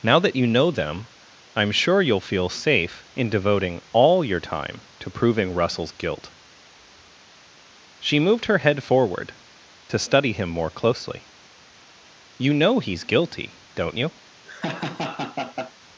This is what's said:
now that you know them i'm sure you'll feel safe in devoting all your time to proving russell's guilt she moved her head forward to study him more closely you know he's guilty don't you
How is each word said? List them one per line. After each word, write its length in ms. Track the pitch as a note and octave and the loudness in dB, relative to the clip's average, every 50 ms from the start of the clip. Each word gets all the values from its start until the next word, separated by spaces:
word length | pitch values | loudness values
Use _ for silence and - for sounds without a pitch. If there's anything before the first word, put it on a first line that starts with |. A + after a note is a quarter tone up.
| - | 4
now 160 | A2+ C3 E3 | 4 4 4
that 160 | F3+ - - | 4 2 0
you 120 | C3 B2 | 2 2
know 240 | A#2 A2+ B2 C#3+ F3+ | 2 4 2 2 2
them 360 | D3+ - D#2 D2+ D#2 F2+ A2+ - - - - - - - - - - | 0 -2 -4 -4 -4 -8 -10 -14 -20 -20 -20 -20 -20 -20 -20 -6 -2
i'm 160 | A2+ G#2 G#2 | 0 0 0
sure 300 | G#2 - - F3 F3+ G3+ | 0 0 2 2 2 2
you'll 200 | F#3+ C#3 G#2+ F#2+ | 2 2 0 0
feel 280 | - - G#2 F#2+ F2+ F2+ | 0 -2 -2 -2 -2 -2
safe 560 | - - - D#3 C#3+ G2 E2 E2+ - - - - - | -4 -2 0 2 2 2 0 -2 -8 -16 -20 -12 -6
in 140 | C3+ B2+ G#2+ | -4 -2 0
devoting 520 | A2 G2+ F#2 G#2 G2+ G2 F#2+ F2+ E2+ F2 - - - | 0 0 2 2 2 2 0 -2 -6 -8 -12 0 4
all 300 | A2+ B2+ D#3 F3+ F#3 D#3+ | 4 6 6 4 2 2
your 160 | A2 F#2 E2 | 0 -2 -4
time 420 | - - - D#2 C#2 - - - - - - - | -4 -6 -8 -6 -6 -8 -10 -14 -18 -20 -20 -14
to 100 | - - | -14 -12
proving 420 | - - - A#2 A2 A2 G2 F#2 | -4 2 2 2 2 2 -2 -2
russell's 400 | F2+ F2 E2+ E2+ - - E2 D#2 | 0 0 0 0 -2 -6 -8 -8
guilt 400 | - - - E2+ C#2 - - - - - - - - - - - - - - - - - - - - - - - - - - - - - - - - - - - - - | -8 -8 -6 -6 -6 -8 -10 -20 -20 -20 -20 -20 -20 -20 -20 -20 -20 -20 -20 -20 -20 -20 -20 -20 -20 -20 -20 -20 -20 -20 -20 -20 -20 -20 -20 -20 -20 -20 -20 -20 -20 -8
she 200 | - - D3 D3 | -2 0 2 2
moved 260 | D3+ F#3 A3+ A#3 - | 4 4 2 0 0
her 140 | - G#3 D#3+ | 0 0 4
head 240 | B2 D3 D3+ C#3+ - | 4 2 2 2 0
forward 500 | - B2+ C3 B2+ G2 F2 - - - - - - - - - - - - - - - | 2 4 4 4 2 0 -6 -8 -12 -14 -20 -20 -20 -20 -20 -20 -20 -20 -20 -10 -4
to 100 | - G#2 | -4 -4
study 340 | - - C#3 C#3 C#3+ B2 G2+ | 0 2 2 2 2 2 -2
him 160 | A2+ G2 F2 | -2 -2 -2
more 220 | E2 E2 E2 D#2 | -2 -2 -2 -4
closely 560 | - - - A#2 A#2 - - - - - - - - - - - - - - - - - - - - - - - - - - - - | -4 0 0 0 0 0 -6 -10 -12 -12 -14 -20 -20 -20 -20 -20 -20 -20 -20 -20 -20 -20 -20 -20 -20 -20 -20 -20 -20 -20 -20 -20 -8
you 160 | - B2+ C#3 D3 | -2 0 0 2
know 260 | C#3+ D#3 G3 C4 A#3 | 4 4 4 2 2
he's 240 | - G#2+ F2+ E2 - | 0 -2 -6 -6 -2
guilty 560 | - G#2+ C3 E3+ - - - - - - - - - - | 2 2 2 2 0 -4 -12 -12 -12 -14 -20 -20 -12 -6
don't 220 | - F2 E2 E2 | -4 -4 -4 -2
you 140 | A2 B2+ E3+ - - - - - - - - - - - D#3 D3 - - C#3+ - - E3 D3 - - C#3 B2+ - - C3 B2+ - - C3 - - - - - - | -4 -4 -4 -6 -12 -20 -20 -20 -20 -20 -20 -14 -10 -8 -8 -8 -8 -10 -10 -8 -8 -8 -8 -6 -8 -10 -8 -8 -10 -10 -8 -10 -12 -12 -12 -14 -20 -20 -20 -20